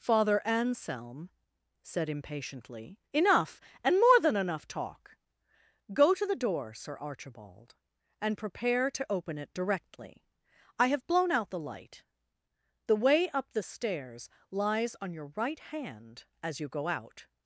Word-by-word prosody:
Father 215 Hz, -3 st, +4 dB
Anselm 185 Hz, -, -2 dB, 0.5 s
said 165 Hz, -3 st, -3 dB
impatiently; 140 Hz, -, -9 dB
"enough, 355 Hz, +7 st, +4 dB, 0.2 s
and 370 Hz, -, +5 dB
more 485 Hz, +2 st, +10 dB
than 315 Hz, -, +3 dB
enough 175 Hz, -7 st, -2 dB
talk. -, -, -9 dB, 0.8 s
Go 290 Hz, -, +7 dB
to 410 Hz, -, -2 dB
the 400 Hz, 0 st, 0 dB
door, 160 Hz, -, -2 dB
Sir 145 Hz, +5 st, -10 dB
Archibald, 120 Hz, -6 st, -13 dB, 0.4 s
and 215 Hz, +1 st, -1 dB
prepare 245 Hz, +6 st, 0 dB
to 270 Hz, 0 st, -4 dB
open 170 Hz, -5 st, -3 dB
it 145 Hz, -, -10 dB
directly 185 Hz, 0 st, -5 dB, 0.5 s
I 245 Hz, -, +7 dB
have 280 Hz, 0 st, 0 dB
blown 360 Hz, +1 st, +3 dB
out 235 Hz, -, +1 dB
the 180 Hz, -, -4 dB
light. 150 Hz, -, -12 dB, 0.8 s
The 220 Hz, -, +6 dB
way 290 Hz, +11 st, +5 dB
up 275 Hz, -2 st, -4 dB
the 220 Hz, -, 0 dB
stairs 145 Hz, -, -6 dB, 0.2 s
lies 215 Hz, +4 st, -1 dB
on 190 Hz, -3 st, -6 dB
your 155 Hz, -3 st, -10 dB
right 255 Hz, +8 st, -2 dB
hand 125 Hz, -, -11 dB, 0.2 s
as 165 Hz, -3 st, -5 dB
you 150 Hz, -, -5 dB
go 145 Hz, +3 st, -5 dB
out." 175 Hz, -, -5 dB
200 Hz, 145 wpm, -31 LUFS, -, 0.8 s, more